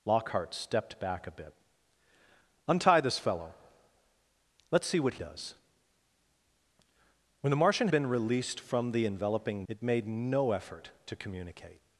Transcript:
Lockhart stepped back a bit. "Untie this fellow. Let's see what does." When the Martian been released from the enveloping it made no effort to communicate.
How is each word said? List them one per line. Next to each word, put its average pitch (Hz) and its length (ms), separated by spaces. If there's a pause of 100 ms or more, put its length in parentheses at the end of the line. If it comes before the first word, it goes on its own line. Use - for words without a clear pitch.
Lockhart 104 480
stepped - 460
back 92 280
a 92 40
bit. 78 220 (1120)
"Untie 170 340
this 131 180
fellow. 85 340 (1160)
Let's 165 160
see 180 120
what 135 160
does." - 380 (1900)
When 143 100
the 143 60
Martian 196 340
been 147 160
released 123 540
from 120 320
the 113 140
enveloping 104 600
it 107 140
made 117 260
no 123 440
effort 85 400 (140)
to - 100
communicate. 87 680 (180)